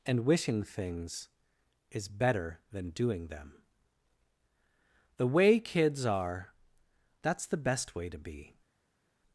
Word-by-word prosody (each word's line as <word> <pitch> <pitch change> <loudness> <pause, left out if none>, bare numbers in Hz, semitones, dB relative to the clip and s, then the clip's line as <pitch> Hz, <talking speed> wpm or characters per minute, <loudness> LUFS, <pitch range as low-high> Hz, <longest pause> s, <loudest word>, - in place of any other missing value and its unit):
And 125 -3 +1
wishing 140 -6 +3
things 85 -4 -8 0.6
is 110 -3 -6
better 100 -6 -1
than 90 -4 -8
doing 100 -4 -2
them. 75 -2 -16 1.5
The 125 - +2
way 195 - +8
kids 155 - +1
are, 95 -3 -2 0.7
that's - - -1
the - - -2
best 130 -3 -1
way 85 0 -6
to - - -12
be. 75 -1 -15
100 Hz, 115 wpm, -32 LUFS, 85-125 Hz, 1.5 s, way